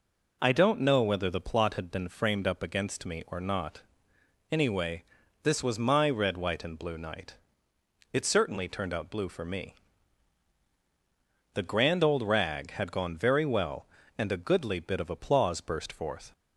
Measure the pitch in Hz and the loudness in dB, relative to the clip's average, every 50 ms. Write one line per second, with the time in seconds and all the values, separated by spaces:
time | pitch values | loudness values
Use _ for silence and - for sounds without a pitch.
0 | _ _ _ _ _ _ _ _ - 127 131 143 180 214 214 - 139 139 139 131 | _ _ _ _ _ _ _ _ 2 2 6 6 6 4 4 2 4 4 6 6
1 | 113 104 101 92 98 92 87 92 - - - 113 110 104 - - 92 85 - 95 | 6 4 2 2 0 0 0 -2 -4 0 2 2 2 2 0 -4 -8 -6 -6 -6
2 | 90 87 - - 117 107 104 101 92 98 87 _ 95 85 - 98 98 101 - - | -6 -6 -4 -2 0 0 0 2 0 -2 -2 _ -6 -4 -2 -2 -2 -2 -6 -8
3 | - 92 82 82 - - 82 87 90 98 98 95 80 76 - - - _ _ _ | -8 -8 -8 -8 -8 -8 -8 -6 -2 -2 -2 -2 -2 -6 -10 -14 -20 _ _ _
4 | _ _ _ _ _ _ _ _ _ _ 160 160 151 123 101 92 85 82 85 85 | _ _ _ _ _ _ _ _ _ _ 0 0 2 2 0 0 -2 -2 -4 -8
5 | _ _ - _ _ _ _ _ - 147 156 - - 127 113 101 117 123 143 147 | _ _ -20 _ _ _ _ _ -2 0 0 0 0 -2 -2 0 2 2 4 4
6 | 151 147 135 107 104 95 87 90 90 87 85 78 - 85 82 80 87 85 82 80 | 4 2 2 2 0 0 0 0 -2 -2 -2 -2 -6 -10 -10 -6 -8 -8 -6 -6
7 | 82 80 78 80 80 - - _ _ _ _ _ _ _ _ _ _ _ _ _ | -8 -10 -10 -12 -14 -18 -20 _ _ _ _ _ _ _ _ _ _ _ _ _
8 | _ _ - 127 - - - 202 226 - - 95 92 87 - - 101 90 87 85 | _ _ -4 -2 -2 2 2 2 2 2 -2 -6 -6 -6 -4 -4 -4 -2 -2 -4
9 | 80 80 - 107 98 87 - - 82 85 95 95 - - - _ _ _ _ _ | -4 -6 -4 -4 -4 -4 -6 -8 -8 -6 -6 -6 -6 -8 -14 _ _ _ _ _
10 | _ _ _ _ _ _ _ _ _ _ _ _ _ _ _ _ _ _ _ _ | _ _ _ _ _ _ _ _ _ _ _ _ _ _ _ _ _ _ _ _
11 | _ _ _ _ _ _ _ _ _ _ _ 104 92 - 101 107 123 151 180 185 | _ _ _ _ _ _ _ _ _ _ _ -6 -4 0 2 4 4 4 4 4
12 | 165 151 147 135 113 101 107 110 92 80 76 69 69 - - - 104 92 - 98 | 4 4 4 2 2 2 2 2 2 0 -2 -6 -8 -10 -4 -4 -4 -2 -2 -4
13 | 92 85 82 80 - 120 135 147 160 147 120 104 90 76 67 - - _ _ - | -2 -2 -4 0 2 2 2 2 2 2 2 2 0 0 -4 -8 -12 _ _ -20
14 | _ _ _ - 113 98 98 87 90 - 175 196 143 110 95 87 80 - 95 87 | _ _ _ -4 -2 -2 -2 -4 0 0 0 2 2 -2 -4 -4 -2 -4 -4 -2
15 | 87 87 85 - - - 143 135 117 87 87 - _ - 82 78 - - - - | -2 -4 -6 -8 0 2 4 4 4 2 0 -4 _ -6 -6 -6 -6 -10 -10 -8
16 | 82 76 67 - - - _ _ _ _ _ | -6 -6 -6 -8 -14 -20 _ _ _ _ _